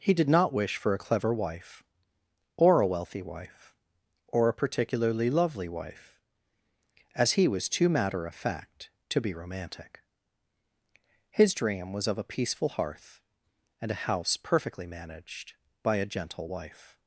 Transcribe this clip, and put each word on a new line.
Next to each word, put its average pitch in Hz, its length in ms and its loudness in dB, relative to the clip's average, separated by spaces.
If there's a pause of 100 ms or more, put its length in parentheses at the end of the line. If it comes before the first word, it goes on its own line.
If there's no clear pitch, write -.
He 190 120 4
did 160 120 4
not 165 240 4
wish 104 260 -2
for 101 180 2
a - 20 -8
clever 110 340 0
wife, 87 520 -6 (720)
or 165 240 8
a 98 60 4
wealthy 90 340 -4
wife, 85 540 -14 (520)
or 117 220 4
a 113 40 0
particularly 117 760 0
lovely 139 400 0
wife, 82 500 -10 (920)
as 123 200 2
he 185 180 4
was 95 180 -2
too 175 220 2
matter 98 360 0
of 82 80 -10
fact - 580 -8 (180)
to 139 100 0
be 107 140 -4
romantic. 90 680 -12 (1300)
His 214 240 4
dream 95 380 -4
was 101 160 -4
of 101 100 -2
a 101 60 -8
peaceful - 460 -4
hearth - 520 -8 (600)
and 107 100 -4
a - 160 -6
house 90 300 -2
perfectly - 480 -2
managed 85 720 -14 (280)
by 110 140 2
a 98 80 0
gentle 85 420 -8
wife. 85 500 -12 (120)